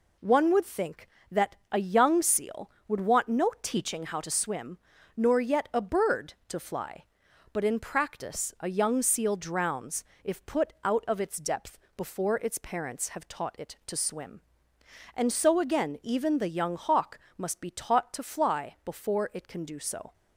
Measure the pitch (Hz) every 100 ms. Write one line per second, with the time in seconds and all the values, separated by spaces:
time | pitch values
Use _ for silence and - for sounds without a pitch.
0 | _ _ 190 262 330 381 - - 170 -
1 | - _ _ 190 202 - _ 196 190 214
2 | 262 339 - - - - 202 _ - 208
3 | 190 240 - 233 392 - - 208 - 165
4 | 160 156 160 - - 185 120 180 _ _
5 | _ - 233 247 240 294 - 254 196 339
6 | 440 - 196 - _ 175 - 143 80 -
7 | _ _ _ _ _ 214 208 220 - 277
8 | 294 - 120 - - - 185 185 214 254
9 | 240 - 220 202 165 180 175 135 117 -
10 | - _ - - - 302 - _ 190 220
11 | - 202 190 - 151 147 - - _ -
12 | 180 - 190 220 226 - - 175 143 120
13 | - 170 - - 165 - 151 - - 170
14 | - 151 127 - _ _ _ _ _ -
15 | - - 240 - 311 339 277 220 160 147
16 | 220 247 302 302 185 165 175 175 - 302
17 | - - _ - 180 - 180 - - 240
18 | - - - - 285 151 143 - - -
19 | - 208 208 180 - 175 156 151 - -
20 | - _ _